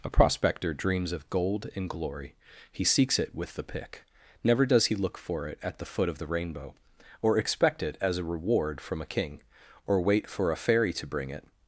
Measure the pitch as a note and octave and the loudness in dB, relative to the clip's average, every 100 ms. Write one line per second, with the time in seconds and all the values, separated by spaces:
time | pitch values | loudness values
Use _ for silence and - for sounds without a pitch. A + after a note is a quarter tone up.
0 | - - A2 - F#2 - F2 D2 F#2+ F#2 | 4 8 8 6 0 0 -4 -2 0 0
1 | F2+ D#2+ - F#2 F#2 G#2 - - F#2 E2 | -2 -6 -2 -2 0 -2 -6 -8 -6 -4
2 | D#2 C#2+ C#2+ _ - - - - F#2 - | -6 -6 -12 _ -20 -20 -18 -4 0 2
3 | C3+ - E2 E2 E2 - - - - - | 2 2 -2 -4 -6 -8 -8 -10 -10 -18
4 | _ _ - - A#2 A#2+ C3 B2 - G2+ | _ _ -20 -4 0 2 4 4 4 0
5 | F#2+ - - E2 D2 D2 F#2 - - - | -2 -4 -6 -6 -6 -6 -8 -8 -8 -2
6 | F2 D2+ D#2 E2 F2 C#2+ C#2 - _ _ | -2 -2 -4 -4 -4 -8 -12 -16 _ _
7 | - - A2 G#2+ - - D#3+ - D#2 - | -20 -2 2 2 0 2 2 2 -6 -2
8 | F#2+ F2+ E2+ E2+ F2+ A2+ D#2 D2 - D#2+ | -2 0 -2 -4 0 0 0 -6 -6 -6
9 | D2+ - D#2+ D2+ _ _ - - - G2 | -4 -4 -4 -8 _ _ -20 -16 0 2
10 | F2+ G#2 - - F2+ D#2+ - A2+ G#2 - | 4 2 0 -2 0 0 2 2 2 -2
11 | C#2 D2 C2+ C#2+ - _ | -6 -6 -6 -10 -14 _